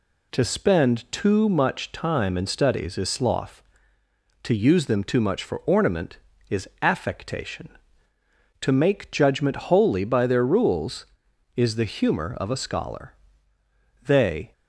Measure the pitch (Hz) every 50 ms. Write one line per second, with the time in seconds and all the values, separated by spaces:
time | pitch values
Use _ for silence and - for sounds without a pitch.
0 | _ _ _ _ _ _ - - 123 - - - _ 196 196 170 139 123 120 117
1 | - _ - - - 202 208 214 220 214 190 147 135 127 - - - - - -
2 | - 165 165 131 104 95 90 90 95 - - - 143 131 104 - - 101 - 101
3 | 95 - - - 127 113 92 - - - - - _ _ _ _ _ _ _ _
4 | _ _ _ _ _ _ _ _ - - 123 104 101 135 170 185 139 - 113 101
5 | 98 - - 127 110 98 90 - - - - - _ - 175 214 202 127 87 80
6 | 90 - - - _ _ _ _ _ _ - 95 - - _ _ - 165 165 -
7 | - - 90 - - - - - - - - - - - - - _ _ _ _
8 | _ _ _ _ _ _ _ _ _ _ _ _ - - 135 131 151 190 208 -
9 | - - - - 147 139 135 - 143 139 131 - - - 175 190 226 185 107 92
10 | 98 110 135 123 120 123 127 123 123 127 165 233 240 139 92 80 78 131 - -
11 | - _ _ _ _ _ _ _ _ _ _ - 120 117 107 113 113 101 - -
12 | 247 247 160 90 78 85 - - 95 101 131 131 - - - 87 - - 55 -
13 | - - _ _ _ _ _ _ _ _ _ _ _ _ _ _ _ _ _ _
14 | _ - 139 139 117 92 76 80 95 - _ _ _